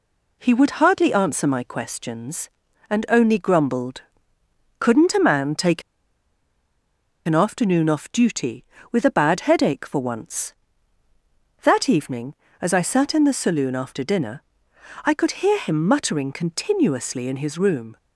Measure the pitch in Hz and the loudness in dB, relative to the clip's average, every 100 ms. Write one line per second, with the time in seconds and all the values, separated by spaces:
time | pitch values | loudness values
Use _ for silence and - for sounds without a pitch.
0 | _ _ _ _ - 233 277 - 330 381 | _ _ _ _ 0 4 2 4 2 4
1 | 330 202 190 123 147 127 123 135 117 - | 2 2 0 0 -2 -2 -4 -10 -10 -10
2 | - 113 117 165 - _ _ _ _ 214 | -10 -10 -10 -12 -14 _ _ _ _ -4
3 | - 233 226 220 - 175 139 127 123 - | 2 4 4 2 2 2 2 -2 -6 -12
4 | _ _ _ _ _ _ _ _ - 233 | _ _ _ _ _ _ _ _ 2 4
5 | 349 415 294 147 139 151 180 165 - _ | 4 4 2 2 -2 -2 -2 -2 -6 _
6 | _ _ _ _ _ _ _ _ _ _ | _ _ _ _ _ _ _ _ _ _
7 | _ _ - 156 214 - 208 175 156 151 | _ _ 0 2 2 0 0 2 2 0
8 | - - 240 - 131 113 _ - - 233 | -4 0 0 0 -8 -8 _ -20 -4 0
9 | 269 - 147 185 - 339 226 139 - 147 | 2 2 2 2 2 2 2 -2 -4 -4
10 | 123 117 - - - _ _ _ _ _ | -4 -8 -10 -10 -10 _ _ _ _ _
11 | _ _ _ _ _ _ 285 415 - 175 | _ _ _ _ _ _ 2 2 2 0
12 | - 123 123 - _ _ 180 185 170 262 | 0 -8 -10 -16 _ _ -2 0 0 0
13 | 285 311 285 254 214 160 131 131 127 - | 2 2 2 2 -2 0 -2 -4 -8 -8
14 | 135 196 117 127 _ _ _ _ - - | -4 -2 -2 -10 _ _ _ _ -20 -6
15 | - 302 330 - 381 415 - 156 170 285 | -2 0 -2 0 0 0 0 0 2 0
16 | - 156 135 - 170 - - 403 240 127 | 0 -4 -6 -6 -6 -6 -4 0 0 0
17 | - 131 123 131 151 156 196 143 113 110 | -6 -8 -6 -6 -6 -2 -2 -2 -8 -20
18 | _ | _